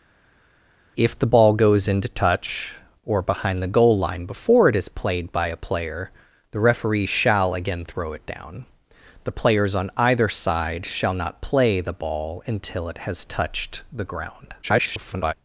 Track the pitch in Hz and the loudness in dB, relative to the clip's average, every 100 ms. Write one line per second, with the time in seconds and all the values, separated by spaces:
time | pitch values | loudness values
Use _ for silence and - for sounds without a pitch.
0 | _ _ _ _ _ _ _ _ _ - | _ _ _ _ _ _ _ _ _ 0
1 | 117 - 120 117 107 107 107 104 101 98 | 0 2 4 8 6 6 6 6 4 0
2 | 104 - 92 90 - - - - - _ | -2 0 2 2 -4 -10 -10 -16 -20 _
3 | - 104 90 101 98 92 92 117 117 104 | -2 -2 0 -2 -2 -2 0 6 6 4
4 | 87 90 90 - - 247 170 107 - - | 0 -4 -10 -6 4 6 6 2 -2 -4
5 | 107 90 87 87 85 85 - 90 82 78 | -2 -2 -2 -4 -4 -6 -4 -4 -4 -8
6 | 92 - _ _ _ 107 117 120 113 107 | -10 -14 _ _ _ 2 2 2 0 0
7 | 98 - 123 104 92 92 92 87 85 - | 0 0 2 4 2 0 -4 -6 -6 -8
8 | 82 76 - - - 117 131 _ _ _ | -6 -8 -12 -14 -14 -16 -18 _ _ _
9 | - - - - 123 107 101 98 95 - | -20 -10 -10 0 2 4 2 0 -4 0
10 | 120 123 107 - - 82 80 85 98 - | 2 2 2 0 0 -2 -2 -6 -6 -4
11 | 104 92 82 - - 139 123 95 87 85 | -2 -2 -6 -8 -2 2 2 2 -4 -6
12 | 78 76 78 85 - 104 - 92 85 - | -6 -4 -6 -8 -6 -6 -4 -6 -8 -8
13 | - 87 - - 78 - - - - 123 | -6 -6 -6 -4 -4 -4 -8 -10 -12 -10
14 | 95 82 80 - - - - 104 - - | -8 -8 -10 -14 -20 -16 -2 0 0 -8
15 | - 95 80 80 | -10 -4 -4 -2